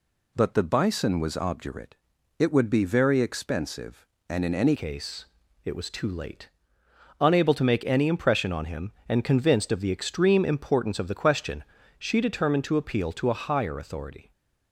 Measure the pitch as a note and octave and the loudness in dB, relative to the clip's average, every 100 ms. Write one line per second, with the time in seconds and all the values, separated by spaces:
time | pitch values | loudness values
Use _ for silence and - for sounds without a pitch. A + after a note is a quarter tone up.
0 | _ _ _ - G#2+ - E2 B2+ G3+ - | _ _ _ -2 2 2 2 2 2 0
1 | A#2+ F2+ D#2+ - F2+ D2 C#2+ B1+ A1 _ | 0 0 0 -2 -4 -4 -8 -12 -16 _
2 | _ _ _ _ D#3+ D3 A2+ A2+ F#2 A#2+ | _ _ _ _ 2 4 4 2 2 2
3 | C3+ C3+ A#2 - - A2 D2 - A#1 - | 4 2 0 -4 -4 -4 -4 -8 -14 -16
4 | _ _ _ F2 F2 F2 B2+ D3 D#2+ C#2+ | _ _ _ -2 -2 2 2 2 -4 -8
5 | - - - _ _ _ - D2+ - - | -10 -14 -18 _ _ _ -8 -8 -10 -6
6 | A2 E2+ C#2 - - _ _ _ _ _ | -6 -6 -10 -12 -20 _ _ _ _ _
7 | - _ D3 F3 D#3 C#3+ B2+ A#2+ - C3 | -20 _ 4 6 4 4 4 2 2 2
8 | D3 E3 - G#2+ F#2+ E2 E2 D#2 F#2+ _ | 2 2 2 0 0 -4 -6 -8 -10 _
9 | - A#2 A#2 C3 D#3 A#2+ - F#2+ G2 F#2+ | -2 -2 2 2 4 2 2 -2 -2 -4
10 | - - F#3 G3 F3+ D3 - C3+ A2+ G2+ | -6 0 4 4 2 -4 0 0 0 -4
11 | F2+ G2+ D#3 C#3+ - D2+ - _ _ _ | -6 0 0 0 -6 -10 -14 _ _ _
12 | - A3+ A#3 - D#3 C#3+ - D3+ - A2+ | -2 0 0 -2 0 0 0 -2 -2 -4
13 | E2 - B2 A2+ - C#3+ F#2+ C#2+ C#2+ D#2 | -4 -2 -2 -2 -4 -4 -2 -6 -8 -10
14 | C#2+ - - _ _ _ _ | -10 -16 -20 _ _ _ _